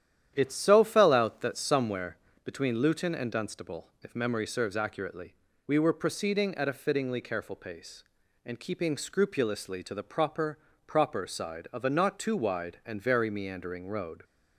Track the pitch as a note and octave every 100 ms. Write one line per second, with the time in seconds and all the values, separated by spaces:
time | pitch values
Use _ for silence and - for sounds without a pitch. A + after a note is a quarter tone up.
0 | _ _ _ - C3 - - G#3 G#3+ A3
1 | F#3+ B2+ A2 - A#2+ - - C#3+ A#2 F#2+
2 | F2+ - _ _ - - C3+ A2+ D3 D#3+
3 | F3+ E3 A#2+ A2+ G#2 - F2+ E2 - _
4 | - A#2 A#2+ A#2 G#2 - A2 G#2 G#2+ -
5 | F#2+ F2 E2+ _ _ _ - D3 D#3+ D#3
6 | E3 - G3+ G3+ G3+ - C#3 C3 - C#3+
7 | C3 B2 - A2 - G2 F#2 E2+ - -
8 | _ _ _ _ B2 A#2+ - F3 E3+ C#3
9 | - - G3 C#3+ A2+ G2+ - F#2 F2 G2
10 | - - D3+ - D#3 D3 _ _ - D#3
11 | D3 G#2 F2 - F2 D#2+ - A#2+ C3 D3
12 | G3 - A3 G#3+ A2 F2+ F2 - - A2
13 | B2 B2 A2 G#2 F#2+ F#2 F2 F2+ F#2 G#2+
14 | E2+ D#2 - _ _